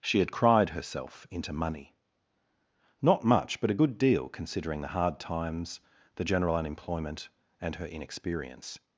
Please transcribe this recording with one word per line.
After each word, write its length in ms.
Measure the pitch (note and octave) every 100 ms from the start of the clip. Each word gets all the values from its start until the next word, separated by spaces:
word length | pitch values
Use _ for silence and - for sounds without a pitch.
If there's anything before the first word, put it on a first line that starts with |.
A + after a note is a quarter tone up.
She 180 | - G#2
had 120 | F2
cried 400 | - A#2 A2+ F#2+
herself 560 | D#2+ - C2+ C2 - -
into 240 | F2+ -
money 400 | D2+ D#2+ D#2 C#2 _ _ _ _ _ _ _ _ _ _ _
not 200 | C#3+ F#3
much, 360 | A2+ A#2+ A#2+ -
but 120 | -
a 100 | G2+
good 180 | D3+ G2+
deal 300 | C3 F#2 C2
considering 520 | - D#2+ F#2+ D#2+ D2+
the 80 | D2
hard 320 | F2+ F2 C#2+
times, 580 | - E2+ E2 E2 E2+ - _ _ _ -
the 80 |
general 320 | F2+ F#2 F2 E2
unemployment, 720 | D#2 D2+ - E2 D#2 D#2+ - _ _ _
and 160 | E2+ D#2+
her 100 | D#2+
inexperience. 960 | D#2+ C#2+ - F2+ E2 C2 B1+ - - _